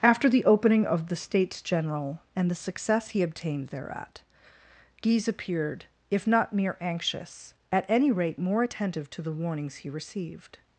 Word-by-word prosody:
After 235 +3 +8
the 255 -2 +5
opening 215 0 +7
of 165 0 0
the 175 - -3
states 185 +2 -1
general 155 -3 -2
and 185 -1 +2
the 175 - -1
success 215 +5 -1
he 205 - 0
obtained 160 -5 -3
thereat, - - -10 0.8
Guise 225 0 +3
appeared, 170 -8 -3 0.2
if 200 -1 0
not 230 -1 +4
mere 195 -2 0
anxious, 175 0 -4 0.2
at 190 0 +2
any 245 +7 +5
rate 170 - -1
more 195 +7 +1
attentive 185 - -3
to - - -10
the 160 0 -5
warnings 155 -3 -5
he 145 - -11
received. 160 +4 -9
180 Hz, 160 wpm, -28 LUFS, 160-215 Hz, 0.8 s, After